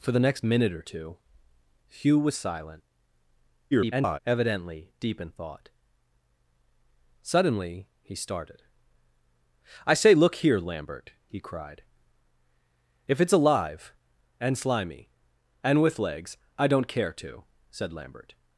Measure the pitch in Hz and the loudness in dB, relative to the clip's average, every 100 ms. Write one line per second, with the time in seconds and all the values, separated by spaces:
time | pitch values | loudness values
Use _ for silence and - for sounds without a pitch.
0 | - 123 131 - 113 120 113 82 - 82 | 0 2 2 0 0 2 2 -2 -12 -12
1 | 80 85 _ - _ _ _ _ _ - | -12 -16 _ -20 _ _ _ _ _ -2
2 | 143 147 147 - 95 82 78 80 _ _ | 2 4 2 -2 -8 -8 -12 -18 _ _
3 | _ _ _ _ _ _ _ 131 110 123 | _ _ _ _ _ _ _ 2 2 0
4 | 110 73 - 120 117 101 87 80 80 _ | -2 -2 -2 0 0 -2 -6 -14 -16 _
5 | 117 104 85 - 80 71 _ _ _ _ | -6 -6 -10 -12 -14 -14 _ _ _ _
6 | _ _ _ _ _ _ _ _ _ _ | _ _ _ _ _ _ _ _ _ _
7 | _ _ - 170 185 107 87 90 98 _ | _ _ 0 2 2 0 -4 -10 -16 _
8 | _ 98 - 92 76 - _ _ _ _ | _ -12 -8 -8 -8 -18 _ _ _ _
9 | _ _ _ _ _ _ _ - - 156 | _ _ _ _ _ _ _ -10 0 4
10 | 220 165 165 - 156 104 85 80 73 67 | 8 8 6 4 2 2 0 -8 -10 -14
11 | - _ _ 101 - 85 73 73 _ _ | -16 _ _ -14 -12 -14 -14 -18 _ _
12 | _ _ _ _ _ _ _ _ _ _ | _ _ _ _ _ _ _ _ _ _
13 | - 139 170 190 147 131 80 80 - _ | -4 0 4 4 4 2 -2 -10 -20 _
14 | _ _ _ _ 123 131 131 117 90 67 | _ _ _ _ -4 -2 -2 -2 -4 -10
15 | - _ _ _ _ _ 131 147 160 156 | -20 _ _ _ _ _ 0 4 2 0
16 | 95 76 87 - _ - 139 139 127 127 | -6 -6 -12 -18 _ -2 2 2 0 -4
17 | 92 - 73 60 _ _ _ - 92 80 | -4 -6 -14 -16 _ _ _ -10 -8 -8
18 | 67 65 - _ _ | -16 -18 -20 _ _